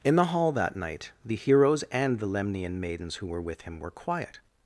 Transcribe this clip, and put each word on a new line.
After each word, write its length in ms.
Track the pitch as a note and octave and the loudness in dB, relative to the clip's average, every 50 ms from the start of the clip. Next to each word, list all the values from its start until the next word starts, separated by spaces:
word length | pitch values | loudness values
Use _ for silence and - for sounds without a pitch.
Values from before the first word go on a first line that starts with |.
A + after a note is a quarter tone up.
| - | 4
In 120 | - D#3 | 4 4
the 100 | F3 F3 | 4 4
hall 260 | E3+ F3 F3 E3 D#3+ C#3+ | 2 2 2 2 2 2
that 220 | A#2+ F#2 - - | 0 -2 -2 -2
night 360 | G2 F2+ D#2+ D2+ C#2+ - - - _ _ | -4 -6 -6 -8 -10 -12 -18 -20 _ _
the 120 | A2+ A2+ | -6 -6
heroes 480 | G#2+ - C3+ C3+ C#3 C#3 C#3 D#3 D3 - - | -2 4 6 8 8 8 6 4 2 -2 -4
and 260 | - B2 C#3 C3+ B2 | -2 0 0 0 0
the 80 | G#2+ G#2+ | 0 0
Lemnian 560 | G2 G2 G2+ G2 G2+ G2 F#2+ F#2 F2 F2+ F#2 | -2 0 0 0 -2 -2 -2 -4 -4 -4 -4
maidens 360 | F2+ F2 E2+ E2 F2 E2 - | -4 -4 -6 -6 -6 -8 -8
who 100 | - G2+ | -8 -6
were 140 | F2 E2+ F2 | -6 -6 -6
with 200 | E2+ E2+ D#2+ - | -6 -6 -8 -8
him 180 | - E2+ E2 D#2+ | -10 -14 -12 -10
were 120 | D#2 E2+ | -12 -12
quiet. 480 | _ - - - F3 E3+ C3+ - - - _ _ _ _ _ | _ -8 -6 -4 -4 -4 -4 -8 -12 -20 _ _ _ _ _